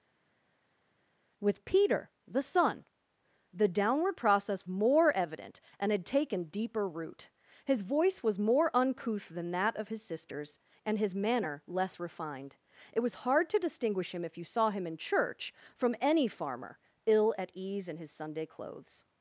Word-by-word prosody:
With 205 Hz, -1 st, 0 dB
Peter, 400 Hz, +2 st, +3 dB, 0.2 s
the 270 Hz, -, 0 dB
son, 345 Hz, +6 st, +2 dB, 0.7 s
the 210 Hz, -1 st, +3 dB
downward 250 Hz, -, +2 dB
process 200 Hz, -3 st, +2 dB
more 250 Hz, -, +5 dB
evident 175 Hz, -4 st, -4 dB, 0.2 s
and 200 Hz, +1 st, +1 dB
had 200 Hz, -4 st, 0 dB
taken 255 Hz, -, 0 dB
deeper 210 Hz, +4 st, -3 dB
root. 165 Hz, -2 st, -10 dB, 0.3 s
His 270 Hz, -6 st, +1 dB
voice 315 Hz, -, +2 dB
was 210 Hz, -3 st, +1 dB
more 260 Hz, +10 st, +4 dB
uncouth 245 Hz, -5 st, +1 dB
than 175 Hz, +1 st, -6 dB
that 195 Hz, +6 st, +1 dB
of 215 Hz, -1 st, -6 dB
his 220 Hz, 0 st, -6 dB
sisters 160 Hz, -5 st, -8 dB, 0.3 s
and 215 Hz, 0 st, 0 dB
his 210 Hz, -3 st, 0 dB
manner 195 Hz, -8 st, 0 dB
less 185 Hz, 0 st, -2 dB
refined; 150 Hz, -5 st, -8 dB, 0.4 s
it -, -, +1 dB
was 240 Hz, 0 st, -2 dB
hard 300 Hz, +7 st, +4 dB
to 425 Hz, -, +3 dB
distinguish 220 Hz, -, -2 dB
him 175 Hz, -1 st, -5 dB
if 165 Hz, -1 st, -9 dB
you 170 Hz, -, -9 dB
saw 220 Hz, +6 st, +2 dB
him 200 Hz, -3 st, -4 dB
in 165 Hz, -1 st, -6 dB
church, -, -, -1 dB, 0.2 s
from 245 Hz, -2 st, +2 dB
any 290 Hz, +1 st, +5 dB
farmer, 220 Hz, -, -7 dB, 0.3 s
ill 215 Hz, 0 st, +5 dB
at 185 Hz, -1 st, -6 dB
ease 190 Hz, 0 st, -6 dB
in 160 Hz, -2 st, -7 dB
his 160 Hz, -3 st, -11 dB
Sunday 155 Hz, +1 st, -7 dB
clothes. -, -, -12 dB
205 Hz, 160 wpm, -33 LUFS, 175-250 Hz, 0.7 s, more